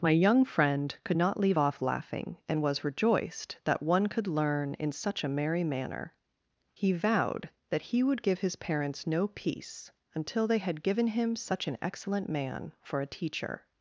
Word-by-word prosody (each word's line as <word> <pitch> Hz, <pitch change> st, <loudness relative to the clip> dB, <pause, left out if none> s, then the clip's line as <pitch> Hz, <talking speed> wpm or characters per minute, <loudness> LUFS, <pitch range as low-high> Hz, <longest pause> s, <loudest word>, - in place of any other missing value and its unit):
My 165 Hz, -, +6 dB
young 205 Hz, +11 st, +7 dB
friend 145 Hz, -, +2 dB
could 180 Hz, -, 0 dB
not 180 Hz, +5 st, +2 dB
leave 195 Hz, -5 st, +4 dB
off 145 Hz, -2 st, +3 dB
laughing, 130 Hz, -, -3 dB
and 155 Hz, -1 st, 0 dB
was 145 Hz, 0 st, 0 dB
rejoiced 185 Hz, +5 st, +1 dB
that 150 Hz, -, +2 dB
one 180 Hz, +6 st, +4 dB
could 215 Hz, 0 st, -2 dB
learn 145 Hz, -3 st, 0 dB
in 150 Hz, -1 st, -3 dB
such 200 Hz, +3 st, -3 dB
a -, -, 0 dB
merry 155 Hz, +5 st, 0 dB
manner. 130 Hz, -4 st, -4 dB, 0.6 s
He 195 Hz, -2 st, +2 dB
vowed 210 Hz, +6 st, +1 dB, 0.2 s
that -, -, +1 dB
he 245 Hz, +1 st, +1 dB
would 270 Hz, -2 st, +2 dB
give 195 Hz, -5 st, +1 dB
his 185 Hz, -3 st, -1 dB
parents 145 Hz, -3 st, -3 dB
no 165 Hz, +5 st, +2 dB
peace 205 Hz, -, -7 dB, 0.2 s
until 220 Hz, +9 st, -1 dB
they 225 Hz, 0 st, +3 dB
had 175 Hz, -6 st, -4 dB
given 230 Hz, +4 st, +2 dB
him 230 Hz, +1 st, +1 dB
such 195 Hz, -5 st, -3 dB
an -, -, -3 dB
excellent 200 Hz, +2 st, -3 dB
man 150 Hz, +2 st, -4 dB
for 140 Hz, -, -3 dB
a 140 Hz, -, -3 dB
teacher. 160 Hz, +1 st, -6 dB
170 Hz, 185 wpm, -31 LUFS, 145-205 Hz, 0.6 s, young